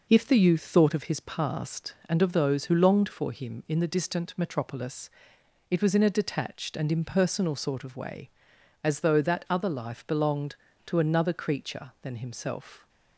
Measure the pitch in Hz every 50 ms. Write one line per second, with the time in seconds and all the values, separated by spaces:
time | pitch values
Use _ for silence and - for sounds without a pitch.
0 | _ _ 220 220 - - 269 226 185 175 165 156 - - - 220 226 143 - 147
1 | - - 156 - _ - - - 156 127 123 - - - - - _ - - _
2 | - - 170 165 190 180 175 175 147 139 143 143 - - 170 170 180 185 196 208
3 | 202 196 - - 147 135 117 - 131 113 113 117 - - 156 160 175 160 - 185
4 | 151 - - 175 170 - - - 175 - - 160 135 - - 127 123 127 - -
5 | - - _ _ - _ _ _ _ _ _ _ _ _ 180 170 208 196 175 208
6 | 214 208 196 214 196 - - 151 127 - - - - - - - 156 151 165 165
7 | 160 - - 196 185 175 - - 190 165 143 - - 147 135 123 - 135 127 131
8 | - - - - - - _ _ _ _ _ _ _ _ _ _ - 156 147 -
9 | - 165 151 151 143 170 175 175 - _ 180 185 196 196 151 123 113 117 113 -
10 | - - 160 151 151 151 147 147 143 143 - _ _ _ _ _ _ - - 170
11 | 160 156 160 165 165 175 170 - - - 147 - _ - - - - 127 _ _
12 | - 139 123 107 123 123 113 - - 139 117 - - - - - _ _ _ _
13 | _ _ _